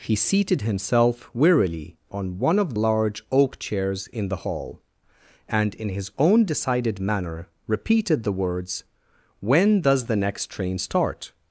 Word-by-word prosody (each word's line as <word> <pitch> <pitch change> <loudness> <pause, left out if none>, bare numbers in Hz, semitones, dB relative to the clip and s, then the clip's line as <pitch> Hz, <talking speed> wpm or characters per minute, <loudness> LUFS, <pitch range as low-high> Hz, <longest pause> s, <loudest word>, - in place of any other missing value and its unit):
He 110 - 0
seated 185 - +2
himself 120 +4 +1
wearily 95 - +2
on 95 -2 -6
one 165 - +3
of 195 -10 0
large 110 -1 0
oak 135 0 +2
chairs 95 -1 -3
in 105 -4 -5
the 95 -1 -3
hall, - - -7 0.7
and 105 -1 +1
in 110 -2 -6
his 100 +1 -6
own 205 +10 +5
decided 125 - -1
manner 90 -4 -4 0.2
repeated 160 - +1
the 105 - 0
words, 90 -1 -3 0.6
"When 185 - +4
does 135 -4 +3
the 110 - 0
next 100 0 -1
train 95 -1 -5
start?" - - -2
110 Hz, 145 wpm, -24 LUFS, 95-135 Hz, 0.7 s, own